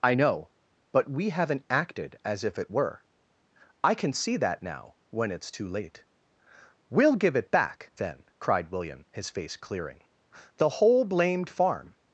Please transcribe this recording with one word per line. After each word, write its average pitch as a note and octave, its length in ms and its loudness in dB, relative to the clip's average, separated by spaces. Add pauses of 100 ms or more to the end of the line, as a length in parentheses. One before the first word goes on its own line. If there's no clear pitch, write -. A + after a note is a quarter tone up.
"I B2 120 4
know B2 380 0 (420)
but C3+ 180 2
we F3+ 200 -4
haven't D3+ 380 -2
acted B2+ 540 -2
as G#2 220 -6
if G2+ 120 -4
it F#2 140 -8
were. A#2 320 -4 (800)
I G3+ 120 2
can D#3 180 -2
see - 240 -4
that G2+ 260 -2
now, C#2 320 -12 (160)
when A2 220 -2
it's - 180 -12
too - 180 -8
late." F#2 380 -10 (840)
"We'll C4 240 4
give F3 200 2
it A#2 160 0
back, - 440 0
then," F2 300 -8 (140)
cried F2 320 0
William, D#2+ 420 -8
his - 180 -10
face E2 260 -8
clearing; E2 460 -10 (540)
"the D#3 120 4
whole A#3 380 6
blamed F3+ 440 2
farm!" G2+ 460 -2 (180)